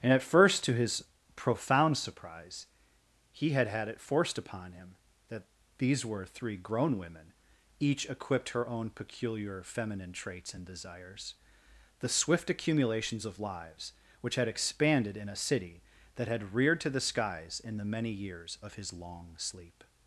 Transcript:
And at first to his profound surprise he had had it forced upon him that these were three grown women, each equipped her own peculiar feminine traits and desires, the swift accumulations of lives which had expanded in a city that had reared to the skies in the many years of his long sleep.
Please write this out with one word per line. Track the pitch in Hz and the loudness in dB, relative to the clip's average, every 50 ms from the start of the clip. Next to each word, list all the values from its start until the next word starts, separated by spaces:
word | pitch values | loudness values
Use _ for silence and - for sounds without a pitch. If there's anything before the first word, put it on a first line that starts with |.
And | - 127 | 8 6
at | 131 131 - | 6 6 6
first | - - 170 196 190 - - - | 6 8 10 10 10 8 2 2
to | - 120 | 2 2
his | 117 120 107 - - - _ _ _ _ _ _ | 2 2 2 0 -6 -8 _ _ _ _ _ _
profound | - - 131 117 - - - 131 139 156 160 147 | -2 0 0 0 0 4 4 6 6 8 6 4
surprise | - - - - - - 87 82 82 80 90 - - - _ _ _ _ _ _ _ _ _ _ _ _ _ | 2 -2 -6 -10 -12 -14 -14 -14 -14 -14 -14 -14 -16 -16 _ _ _ _ _ _ _ _ _ _ _ _ _
he | _ - - 165 | _ -2 0 2
had | 143 135 120 | 4 4 2
had | 104 101 110 110 | 2 0 -2 -4
it | 107 113 - | -4 -8 -10
forced | - - 139 151 175 - - | -4 0 2 2 2 2 -2
upon | - - - - 92 90 90 87 | -6 -6 -6 -12 -12 -12 -12 -14
him | 90 90 92 92 _ _ _ _ _ _ _ | -16 -18 -18 -20 _ _ _ _ _ _ _
that | 117 107 - _ _ _ _ _ _ - | -10 -10 -10 _ _ _ _ _ _ 0
these | 135 127 143 127 123 | 2 2 2 2 0
were | 113 107 98 92 | -4 -4 -6 -6
three | - - - 127 117 104 | -10 -10 -6 -6 -4 -4
grown | 92 90 - 110 117 143 165 127 98 | -6 -4 -2 2 2 2 2 2 0
women, | 87 82 82 80 78 85 _ _ _ _ _ _ _ _ _ | -4 -10 -12 -16 -20 -20 _ _ _ _ _ _ _ _ _
each | _ 147 143 135 139 - | _ 2 2 2 2 -2
equipped | - 131 - - - 139 123 - - | -6 -6 -10 0 2 2 2 2 0
her | - 123 120 | -2 -2 -2
own | 117 120 113 113 110 | 0 -2 -4 -4 -6
peculiar | - - 107 - - - 127 117 113 107 104 101 98 95 90 | -6 -10 -12 -12 -6 -4 -2 -2 -2 -2 -4 -4 -6 -8 -10
feminine | - - 120 113 107 104 98 92 90 87 | -6 -4 -4 -2 -2 -4 -6 -8 -8 -10
traits | - - 101 90 90 - - - | -8 -8 -8 -10 -8 -12 -12 -12
and | 95 90 | -12 -12
desires, | 90 92 85 - 92 87 90 90 92 98 104 - - - _ _ _ - _ _ - - - - _ _ _ | -12 -12 -12 -12 -12 -14 -14 -14 -16 -14 -14 -14 -14 -14 _ _ _ -20 _ _ -20 -20 -20 -20 _ _ _
the | - | -4
swift | 123 - - - - 165 165 - - | 0 0 0 4 4 2 2 4 -2
accumulations | 170 - - 165 160 151 131 113 110 110 110 - 117 107 101 | -4 0 2 4 4 6 4 4 2 0 0 -2 -4 -4 -6
of | 110 90 | -6 -6
lives | 95 107 101 92 85 82 82 80 - - - _ _ _ - - _ | -6 -6 -6 -6 -8 -10 -14 -14 -14 -16 -16 _ _ _ -20 -16 _
which | - 120 - | -6 -2 0
had | 135 120 | 0 0
expanded | 113 110 - - - - - 147 151 156 135 110 101 95 | 0 0 -2 -4 -4 0 2 4 6 6 4 2 0 -4
in | 107 104 | -6 -8
a | 101 101 | -8 -6
city | - - - 147 117 92 85 85 85 - - - - - - _ | -6 0 2 2 0 0 -4 -14 -18 -20 -20 -20 -20 -20 -14 _
that | - 120 | -4 -2
had | 107 117 113 107 95 98 | 0 0 -2 -2 -2 2
reared | 120 131 151 165 160 | 4 6 6 4 4
to | - 156 | 0 -2
the | 135 135 | -2 0
skies | - - - 120 110 101 90 78 80 87 - - | -2 0 0 0 0 0 -4 -8 -10 -10 -10 -10
in | - 117 110 | -8 -6 -6
the | 104 101 | -4 -2
many | 104 110 113 117 117 | -2 -2 -2 -2 -2
years | 107 98 101 95 90 85 85 82 - - | -4 -4 -6 -8 -8 -10 -10 -12 -12 -12
of | - 101 - | -12 -14 -12
his | - 98 - 92 | -10 -10 -10 -10
long | 87 87 87 87 85 87 85 82 | -10 -10 -10 -12 -12 -14 -16 -10
sleep. | 78 - - - 92 87 85 _ _ - _ _ _ _ | -8 -8 -8 -8 -10 -16 -18 _ _ -20 _ _ _ _